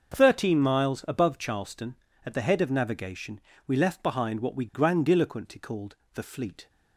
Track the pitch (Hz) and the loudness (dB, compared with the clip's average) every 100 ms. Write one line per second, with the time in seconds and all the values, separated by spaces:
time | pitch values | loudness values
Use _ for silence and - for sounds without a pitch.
0 | _ - 269 - 196 156 135 135 139 131 | _ 6 6 6 2 4 4 2 0 -2
1 | - 139 170 127 - 104 98 - 113 131 | -6 0 0 0 -8 -6 -8 -10 -12 -12
2 | _ _ - 123 113 190 151 135 117 113 | _ _ -8 -4 0 0 2 0 -2 -4
3 | 95 90 - 104 _ - - 131 180 - | -8 -10 -14 -14 _ -20 -2 0 0 0
4 | 175 127 113 110 120 135 117 - 156 175 | -4 -2 -2 -2 -4 -4 -8 0 2 4
5 | 151 180 147 117 - - - 110 101 _ | 4 4 2 -4 -12 -18 -10 -10 -10 _
6 | _ - - - 110 - - _ _ | _ -12 -12 -8 -10 -10 -20 _ _